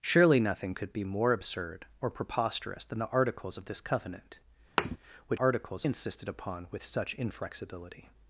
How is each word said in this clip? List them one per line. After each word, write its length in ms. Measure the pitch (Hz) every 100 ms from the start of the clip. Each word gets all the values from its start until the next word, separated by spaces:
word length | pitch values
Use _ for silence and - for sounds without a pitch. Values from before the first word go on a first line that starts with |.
Surely 380 | - 170 175 135
nothing 340 | 107 90 98
could 180 | 92 101
be 120 | 110
more 280 | 98 101 120
absurd 540 | 113 - - 85 82 - -
or 80 | 117
preposterous 760 | - 107 - 113 - 104 95
than 140 | - 110
the 80 | 113
articles 480 | 127 123 - 95 87
of 100 | 98
this 160 | 101
covenant, 580 | - 123 - 87 - - _ _ - - - - - - -
which 140 | 110
articles 480 | 131 120 - 95
insisted 460 | 147 113 104 - 104
upon 380 | 92 - 90 90
with 140 | 104
such 300 | - 123 -
inflexibility. 960 | - 117 - 92 - 98 92 87 - - _